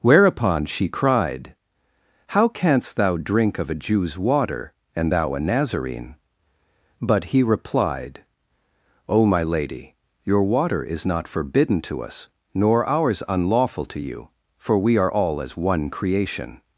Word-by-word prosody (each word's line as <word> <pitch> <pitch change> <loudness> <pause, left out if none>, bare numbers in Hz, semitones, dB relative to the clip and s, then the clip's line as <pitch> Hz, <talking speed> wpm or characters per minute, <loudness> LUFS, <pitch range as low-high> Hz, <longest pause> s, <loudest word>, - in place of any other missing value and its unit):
Whereupon 120 - +6
she - - -2
cried, - - 0 0.7
"How 210 +3 +4
canst 165 - +1
thou 95 -5 +2
drink 105 +5 0
of - - -4
a 80 - -3
Jew's 90 0 -2
water, 130 +7 -1 0.2
and 80 -1 -1
thou 80 -5 0
a 70 - -4
Nazarene?" 65 -4 -2 0.9
But - - +1
he 130 -1 +3
replied, 110 -4 -2 0.8
"O 110 +1 +4
my 90 -5 +3
lady, 80 -3 -4 0.3
your 100 0 +2
water 130 - +1
is 80 -1 -6
not 85 -2 -2
forbidden 75 -4 +1
to - - -6
us - - -10 0.2
nor 110 +4 +3
ours 155 +1 +1
unlawful 100 +7 0
to - - -10
you, 70 -1 -9 0.3
for 110 - +1
we 115 +4 +3
are 95 -3 +2
all - - 0
as 65 +4 -10
one 85 -4 -1
creation." 95 -11 -3
95 Hz, 145 wpm, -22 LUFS, 80-115 Hz, 0.9 s, Whereupon